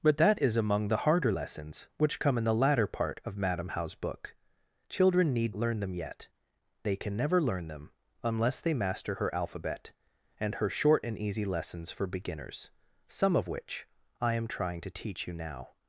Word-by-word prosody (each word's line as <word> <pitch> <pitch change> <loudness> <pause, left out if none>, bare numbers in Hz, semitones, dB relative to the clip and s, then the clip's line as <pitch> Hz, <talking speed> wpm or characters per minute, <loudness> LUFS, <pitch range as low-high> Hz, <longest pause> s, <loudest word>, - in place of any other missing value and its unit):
But 155 -1 +6
that 205 +7 +6
is 115 -3 +4
among 105 -1 +2
the 110 +1 +1
harder 155 -6 +5
lessons 75 -6 -4
which 150 0 +2
come 140 -4 +3
in 115 - 0
the 110 0 +4
latter 130 -2 +4
part - - -3
of 100 - -6
Madam 90 -2 -1
How's 85 -1 -4
book. - - -7 0.5
Children 180 -5 +5
need 115 -2 0
learn 115 0 0
them 95 -2 -3
yet; 85 -4 -7 0.6
they 100 -2 0
can 100 0 -4
never 150 - +3
learn 95 - -1
them, 75 -1 -11 0.3
unless 115 +2 +1
they 165 - +1
master 100 -9 -1
her - - -1
alphabet, - - -4 0.5
and 105 -1 -1
her - - 0
short 150 -2 +4
and 115 -2 -3
easy 105 0 -2
lessons 85 -2 -3
for 100 - -2
beginners, 90 -5 -7 0.4
some - - +3
of - - +1
which - - -6 0.3
I 120 -1 +2
am 115 -1 -2
trying 85 -2 -3
to 95 - -8
teach 95 +1 -5
you 90 - -7
now. 80 -6 -8
105 Hz, 190 wpm, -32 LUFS, 90-125 Hz, 0.6 s, But